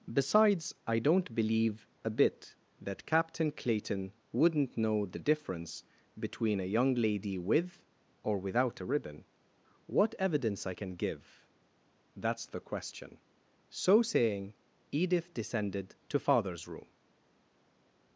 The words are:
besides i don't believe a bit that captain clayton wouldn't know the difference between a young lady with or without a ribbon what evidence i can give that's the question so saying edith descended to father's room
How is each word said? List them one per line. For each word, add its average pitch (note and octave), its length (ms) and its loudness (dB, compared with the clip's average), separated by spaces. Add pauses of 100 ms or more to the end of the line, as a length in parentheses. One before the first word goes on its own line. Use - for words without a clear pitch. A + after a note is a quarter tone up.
(100)
besides F#3+ 600 4 (140)
i A2+ 120 2
don't E3 360 2
believe A2 520 2 (160)
a - 60 0
bit A#2+ 460 0 (240)
that - 260 -8
captain D#3+ 460 0
clayton G#2 640 -2 (180)
wouldn't D3 460 2
know A2 280 0
the F#2 140 -10
difference E2+ 640 -2 (340)
between G#2+ 420 0
a F#2+ 60 -2
young A#2+ 300 2
lady G#2 420 0
with A#2+ 480 -2 (380)
or G#2+ 140 0
without G#2 420 -2
a F#2 60 -6
ribbon G2 400 -6 (600)
what F#3+ 340 0
evidence C#3+ 460 0
i F#2 80 -2
can F#2 240 -6
give F2 520 -6 (680)
that's A2+ 300 -4
the - 140 -8
question - 640 -10 (480)
so G#3+ 340 4
saying G#2+ 520 0 (360)
edith E3+ 420 0
descended G2+ 600 -4 (140)
to C#3+ 100 0
father's G2 480 0
room E2 220 -12 (1300)